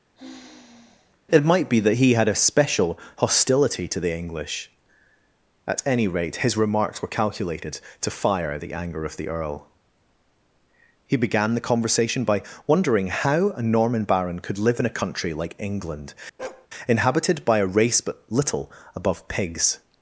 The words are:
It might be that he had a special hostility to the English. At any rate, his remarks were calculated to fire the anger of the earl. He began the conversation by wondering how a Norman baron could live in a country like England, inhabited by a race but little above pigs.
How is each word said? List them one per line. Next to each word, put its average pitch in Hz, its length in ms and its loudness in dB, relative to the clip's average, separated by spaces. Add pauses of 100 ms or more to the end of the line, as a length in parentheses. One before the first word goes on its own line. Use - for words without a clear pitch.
(1300)
It 151 120 8
might 165 260 4
be 117 100 4
that 104 180 4
he 127 160 6
had 110 140 4
a 101 80 2
special - 640 2 (200)
hostility 127 680 2
to - 120 -4
the 85 120 0
English. 82 600 -8 (920)
At - 200 -4
any 123 220 2
rate, 85 300 -4
his 113 180 0
remarks 107 460 -2
were - 60 -8
calculated 87 720 -4 (220)
to - 80 -2
fire 85 500 -2
the 76 160 -10
anger 82 300 -6
of 78 140 -6
the 80 100 -6
earl. 78 420 -6 (1400)
He 143 120 2
began 110 380 2
the 120 60 -2
conversation 117 640 0
by 104 180 2 (220)
wondering 139 420 2
how 156 440 0
a 123 120 -6
Norman 113 420 2
baron 90 340 0
could 95 200 -6
live 117 200 2
in - 60 0
a - 140 -4
country 87 360 -4
like 80 240 -6
England, 82 560 -8 (720)
inhabited 131 560 2
by 110 140 4
a 101 80 4
race 107 360 2
but - 280 -8
little 107 420 -2 (240)
above 90 320 -2
pigs. - 520 -4 (220)